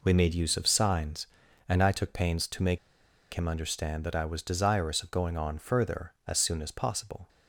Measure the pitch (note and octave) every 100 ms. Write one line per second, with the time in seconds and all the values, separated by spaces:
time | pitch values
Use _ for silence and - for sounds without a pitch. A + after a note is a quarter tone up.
0 | F#2+ F2+ E2+ E2+ E2 - - - G#2+ F2
1 | D2+ D#2 - - _ _ - F#2 F#2+ F#2+
2 | - - F2 E2 - - F#2 F2 _ _
3 | _ _ _ - E2+ D#2+ D#2 - D#2+ D#2
4 | D#2+ E2 D#2 D#2+ - F2 G2+ G#2 D#2+ -
5 | - F2+ F2 E2 D2+ D2+ - B2 - -
6 | F2 _ - D#2+ - E2 D2 - B2 -
7 | - - F2+ _